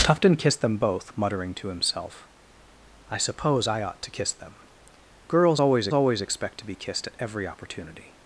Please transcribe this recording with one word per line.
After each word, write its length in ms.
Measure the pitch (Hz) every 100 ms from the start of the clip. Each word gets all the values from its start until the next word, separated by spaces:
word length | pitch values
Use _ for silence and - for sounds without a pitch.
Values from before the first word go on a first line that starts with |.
Tufton 340 | - 151 196
kissed 260 | 156 151 -
them 180 | 120 107
both, 360 | 110 92 -
muttering 380 | - 101 98 90
to 140 | 92 101
himself: 600 | 90 - 87 85 - - - - - - - - - -
"I 60 | 110
suppose 500 | - - 156 135 110
I 160 | 110
ought 180 | 98 -
to 100 | -
kiss 220 | - 98
them. 340 | - - - - - - - - - -
Girls 340 | 165 175 147
always 300 | 143 127 98
always 300 | 143 135 110
expect 360 | 98 - 101 -
to 60 | 107
be 80 |
kissed 320 | 92 - 92 -
at 120 | -
every 260 | 117 107 92
opportunity. 680 | - - - 80 - - -